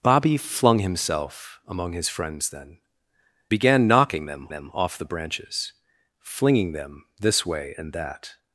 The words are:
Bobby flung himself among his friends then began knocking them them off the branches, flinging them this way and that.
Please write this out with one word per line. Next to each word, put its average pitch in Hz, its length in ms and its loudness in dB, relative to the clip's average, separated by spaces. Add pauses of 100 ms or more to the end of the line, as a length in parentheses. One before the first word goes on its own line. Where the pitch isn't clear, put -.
Bobby 139 320 4
flung 117 440 4
himself 85 880 -4
among 87 260 -6
his 85 160 -4
friends 78 400 -6
then 71 300 -16 (720)
began 123 380 4
knocking 117 380 4
them 69 240 -12
them 73 220 -12
off 92 260 -2
the 85 140 -8
branches, - 600 -8 (480)
flinging 117 540 0
them 71 320 -12 (140)
this 104 260 2
way 76 320 -4
and 80 140 -10
that. 78 440 -10 (180)